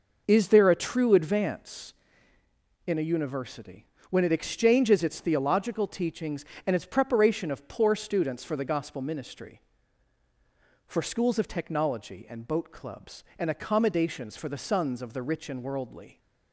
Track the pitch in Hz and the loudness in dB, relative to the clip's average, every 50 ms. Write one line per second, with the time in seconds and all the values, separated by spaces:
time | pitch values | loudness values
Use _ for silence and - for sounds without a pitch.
0 | _ _ _ _ _ - 208 226 202 - 220 214 202 190 170 - - - - 247 | _ _ _ _ _ 4 6 6 6 8 8 8 10 8 6 4 2 -4 0 0
1 | 247 240 208 180 156 151 202 208 208 151 104 - _ - - - - - _ _ | 6 6 6 6 6 4 0 0 0 -2 -4 -6 _ -16 -16 -16 -16 -18 _ _
2 | _ _ _ _ _ _ _ _ _ _ _ _ _ _ _ _ _ - 170 156 | _ _ _ _ _ _ _ _ _ _ _ _ _ _ _ _ _ -4 -2 -2
3 | 156 160 170 165 151 127 135 135 123 - - - 110 95 92 87 _ _ _ _ | 0 0 0 -2 -2 -2 -4 -6 -8 -8 -12 -16 -16 -16 -18 -20 _ _ _ _
4 | - _ - 185 180 170 160 156 - - - - 226 226 233 262 262 202 214 156 | -10 _ 0 2 4 4 2 0 0 -8 -4 2 4 6 6 6 6 4 4 4
5 | 165 156 - - - 175 156 139 135 139 165 196 185 240 208 220 208 190 - - | 4 -4 -4 -4 -2 0 0 0 2 2 0 0 0 -4 -4 -4 -6 -6 -4 -6
6 | 185 165 156 - 170 151 147 139 - - - - - - 185 175 - - - 262 | -6 -6 -6 -6 -8 -6 -6 -8 -10 -16 -20 -8 -2 0 0 0 -2 -2 -2 -2
7 | 269 269 262 214 214 226 214 - - 156 139 - - _ - - 226 214 214 208 | 0 2 4 4 4 4 2 0 -4 -6 -6 -6 -8 _ -2 0 2 2 2 0
8 | - - 208 196 165 135 123 123 - - 160 135 139 127 156 147 135 - _ 139 | -2 -2 0 0 0 0 -4 -8 -8 -8 -6 -6 -2 -2 -4 -4 -4 -6 _ -6
9 | 131 143 160 143 120 - - - 117 - - - _ _ _ _ _ _ _ _ | -6 -4 -6 -6 -8 -12 -14 -16 -16 -18 -18 -20 _ _ _ _ _ _ _ _
10 | _ _ _ _ _ _ _ _ _ _ _ _ _ _ _ _ _ _ - 170 | _ _ _ _ _ _ _ _ _ _ _ _ _ _ _ _ _ _ -6 -4
11 | 147 - - 226 233 247 208 226 208 - - 180 - - 160 151 156 151 123 107 | -4 -4 -2 0 0 2 2 0 -4 -2 -6 -8 -6 -4 -2 0 0 0 -2 -4
12 | - - 98 90 113 - 117 117 113 - 156 170 - - - - - 120 95 104 | -8 -12 -14 -16 -14 -12 -12 -12 -6 -4 -4 -4 -4 -6 -18 -14 -12 -12 -12 -12
13 | 98 - - - _ _ - - 175 160 151 - - - 214 214 226 220 170 170 | -16 -20 -20 -20 _ _ -10 -6 -4 -4 -4 -6 -4 -2 0 2 2 2 2 0
14 | 165 147 - - 123 107 - - - 147 131 139 - - 220 190 165 139 123 117 | -2 -2 -4 -10 -12 -12 -12 -10 -8 -8 -8 -8 -4 -2 -2 0 0 -2 -4 -6
15 | 127 113 117 131 123 135 160 156 - - 135 127 120 135 139 135 127 117 - 85 | -8 -8 -8 -8 -4 -4 -4 -6 -6 -10 -10 -8 -6 -6 -6 -6 -6 -8 -12 -18
16 | 101 127 - _ _ _ _ _ _ _ | -18 -20 -20 _ _ _ _ _ _ _